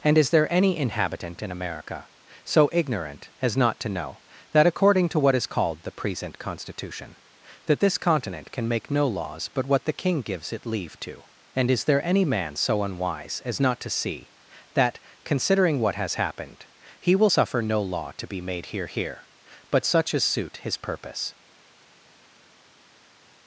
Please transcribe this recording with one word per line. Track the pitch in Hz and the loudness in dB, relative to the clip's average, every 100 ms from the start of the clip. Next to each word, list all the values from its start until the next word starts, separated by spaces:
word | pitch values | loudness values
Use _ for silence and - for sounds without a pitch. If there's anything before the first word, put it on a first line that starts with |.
And | 151 156 | 6 6
is | 139 | 6
there | 160 151 | 4 4
any | 175 196 - | 4 2 2
inhabitant | 131 107 90 85 87 85 | -2 0 0 -2 -8 -8
in | 101 | -8
America | 90 90 80 - - - _ - - | -4 -6 -6 -8 -10 -12 _ -20 -20
so | - 160 147 | 0 4 4
ignorant, | 170 143 104 78 73 - - | 2 0 -4 -4 -10 -18 -4
as | 127 113 | 0 2
not | 123 - | 2 0
to | 110 | -4
know, | 92 73 - - - - | -2 -4 -10 -20 -20 2
that | 156 | 4
according | 160 - 202 185 175 | 4 6 4 6 2
to | 165 | 4
what | 139 | 4
is | 127 | 4
called | - - 90 82 | 0 0 0 -2
the | 92 | -8
PRESENT | - 107 92 85 - | -4 -4 -4 -8 -8
CONSTITUTION, | - 87 - - 92 - - - _ _ - - | -8 -8 -10 -10 -10 -10 -14 -18 _ _ -20 -12
that | - 147 | -2 2
this | 202 - | 2 2
continent | 185 156 110 82 - | 2 2 0 -8 -8
can | - 117 | -4 0
make | 117 - | -2 0
no | 143 | 0
laws | 143 95 78 76 - | 0 0 -6 -8 -6
but | 135 | -4
what | 131 135 | 0 0
the | - | 0
king | - 185 170 | -2 -2 -2
gives | 110 90 - | -2 -6 -6
it | 113 | -8
leave | 117 110 87 - | -4 -4 -4 -10
to; | - 85 - _ _ | -12 -12 -18 _ _
and | - 123 | -2 2
is | 127 | 2
there | - 139 | 4 2
any | 160 196 | 2 2
man | 170 107 82 | 2 0 -2
so | 73 - 107 | -4 0 0
unwise, | 101 90 90 78 78 - | 0 -2 -4 -4 -8 -8
as | 127 107 | -6 0
not | 135 123 | 0 0
to | - | -6
see, | - 98 73 - _ - - - | -4 -4 -6 -12 _ -20 -20 -4
that | - 123 - - - | 0 0 0 -20 -20
(considering | - 143 - 190 180 143 | -2 -2 2 2 4 2
what | 110 | 0
has | 92 92 | 0 -4
happened) | - 90 - 76 57 - _ - - | -2 -4 -4 -12 -14 -20 _ -20 -4
he | - | 2
will | 190 | 4
suffer | 208 - - 123 | 4 4 2 0
no | 110 107 | 0 0
law | 98 87 73 - | 0 -4 -6 -10
to | - | -8
be | 95 | -6
made | 92 90 - | -4 -6 -6
here | 101 90 | -8 -4
here, | - 85 - - _ - - - | -4 -4 -6 -18 _ -20 -20 0
but | 139 - | 0 2
such | 165 - | 0 2
as | 143 | -2
suit | - - 82 - | 0 -2 -6 -8
HIS | - - | -8 -6
purpose. | - 82 71 - - - _ _ _ _ - _ _ _ _ _ _ _ _ _ _ _ _ _ _ _ | -6 -8 -8 -10 -10 -12 _ _ _ _ -20 _ _ _ _ _ _ _ _ _ _ _ _ _ _ _